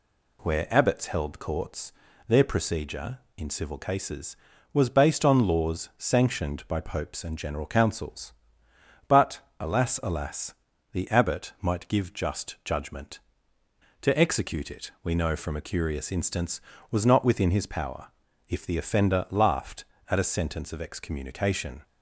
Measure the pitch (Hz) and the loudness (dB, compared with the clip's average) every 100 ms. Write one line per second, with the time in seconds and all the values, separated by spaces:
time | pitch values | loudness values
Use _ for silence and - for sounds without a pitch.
0 | _ _ _ _ 87 78 - 120 117 - | _ _ _ _ -2 0 4 4 4 0
1 | - 87 76 78 - 78 - - - _ | -4 -4 -4 -6 -6 -4 -6 -10 -16 _
2 | _ _ - 120 139 92 - 82 76 71 | _ _ 2 4 4 0 0 -4 -4 -8
3 | 90 131 _ - 76 - 73 71 - 98 | -8 -10 _ -10 -8 -6 -8 -6 -4 -6
4 | - 73 71 - _ _ _ 143 123 135 | -6 -10 -10 -16 _ _ _ 2 4 6
5 | 151 - 147 131 101 82 80 82 - _ | 6 6 4 6 4 2 0 -4 -10 _
6 | - 123 123 - 76 73 - 80 - 82 | 0 4 4 0 -4 -6 -6 -6 -4 -6
7 | 73 - 82 80 76 76 76 113 113 - | -6 -8 -8 -6 -6 -6 0 2 2 0
8 | 78 - - _ _ _ _ _ _ _ | -12 -12 -18 _ _ _ _ _ _ _
9 | _ 139 - - _ _ 80 107 123 - | _ 6 6 -2 _ _ -2 0 0 -2
10 | 104 80 73 - - - _ _ _ 90 | -2 -2 -4 -8 -12 -14 _ _ _ -6
11 | 95 113 101 71 - _ 90 87 - 104 | 2 4 4 -2 -8 _ -2 -2 -2 -2
12 | 90 - 82 - - - - 76 71 71 | -2 -4 -6 -6 -12 -14 -4 -4 -4 -12
13 | 69 - _ _ _ _ _ _ _ _ | -14 -18 _ _ _ _ _ _ _ _
14 | - 147 165 - 92 80 - - - _ | 0 2 2 2 -2 -4 -6 -10 -14 _
15 | 87 85 82 78 - 76 - 90 80 76 | -2 0 2 0 -4 -6 -4 -2 0 -2
16 | - 92 - 87 85 - - - - 110 | -4 -4 -2 -4 -4 -6 -12 -20 -4 2
17 | 113 131 123 113 92 98 - - 69 67 | 6 6 4 4 4 2 -2 -6 -6 -8
18 | - _ _ _ _ 87 - 82 - 107 | -16 _ _ _ _ -8 -2 -4 0 2
19 | 98 92 - 98 104 67 - - - _ | 4 2 0 2 2 2 -6 -18 -20 _
20 | - 95 92 - 78 82 78 78 78 - | -2 -2 0 -2 -2 -4 -8 -10 -10 -12
21 | - 73 65 - 101 98 73 64 - _ | -8 -8 -8 -2 -2 -2 -6 -12 -20 _